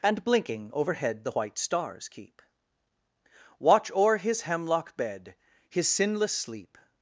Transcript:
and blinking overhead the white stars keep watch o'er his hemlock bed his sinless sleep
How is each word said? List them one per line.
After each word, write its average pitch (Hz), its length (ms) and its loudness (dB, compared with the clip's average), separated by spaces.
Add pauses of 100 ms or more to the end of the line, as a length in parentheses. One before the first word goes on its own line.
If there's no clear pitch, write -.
and 208 200 2
blinking 113 480 0
overhead 143 520 -2
the 123 80 -4
white 110 280 -4
stars 123 500 -4
keep - 340 -20 (1160)
watch 196 340 6
o'er 208 260 4
his 220 240 -2
hemlock 165 540 -2
bed 98 380 -8 (340)
his 175 200 -2
sinless 208 440 0
sleep - 460 -10 (240)